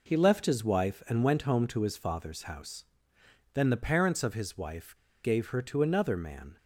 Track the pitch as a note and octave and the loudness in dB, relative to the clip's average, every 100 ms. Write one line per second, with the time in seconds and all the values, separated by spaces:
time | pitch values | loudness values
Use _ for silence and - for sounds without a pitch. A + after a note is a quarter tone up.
0 | - D#3+ F#3 G#3 - B2 A2 F#2 F#2+ - | 0 4 6 6 2 0 2 2 2 -2
1 | - A#2 B2+ D3 C#3+ A#2+ A#2 A2+ G#2+ - | -2 2 4 2 2 0 0 0 -2 -2
2 | F#2+ E2 D#2+ D#2 - D2+ - - _ _ | -6 -6 -8 -12 -10 -12 -12 -16 _ _
3 | _ _ - _ _ - C#3 A#2 - D#3+ | _ _ -20 _ _ 0 2 0 2 2
4 | F#3 D#3+ A#2+ A2 G2+ - D#2+ E2 - - | 2 0 -2 -4 -8 -8 -8 -8 -14 -20
5 | _ _ - A2+ G#2+ B2+ B2+ C#3+ D3+ F#3 | _ _ 0 0 0 -6 -4 0 2 0
6 | D#3 F2+ D#2+ C#2 C#2 C#2+ | 0 -2 -4 -12 -16 -20